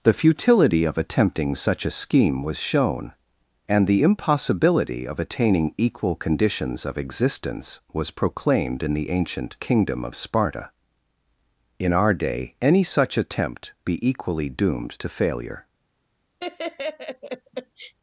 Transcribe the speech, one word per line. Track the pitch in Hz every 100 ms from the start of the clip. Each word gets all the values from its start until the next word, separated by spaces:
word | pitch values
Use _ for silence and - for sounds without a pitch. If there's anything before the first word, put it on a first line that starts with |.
The | 117
futility | - 160 156 - 233 135 80
of | 80 82
attempting | - - 101 - 71
such | 69 - 92
a | 82
scheme | - - 143 95 67
was | 73 76
shown | - 147 117 62 58 _ _ _ _ _ -
and | 104 95
the | 101
impossibility | 160 208 - 147 - 92 170 165 - 62 62
of | 71
attaining | 80 - 113 90 78 -
equal | 117 - 101 82
conditions | - 76 107 - 65 62
of | - 69
existence | 67 - 135 - 67 55 - - _
was | 80 76
proclaimed | - 95 - - 127 65 64
in | 73
the | 73 -
ancient | 90 82 - 62 -
Kingdom | - 120 92 62
of | 58
Sparta. | - - 110 98 55 - _ _ _ _ _ _ _ _ _ _ _
In | 90
our | 87 107
day | 85 71 60 62 _
any | 131 185
such | 180 - 131 -
attempt | 98 - 76 - - _
be | - 87
equally | 123 127 - 80 71
doomed | 65 98 65 55 -
to | 87
failure. | - 92 64 55 53 _ _ _ _ _ _ _ _ 349 - 330 - 285 302 262 254 - 247 _ - - _ - _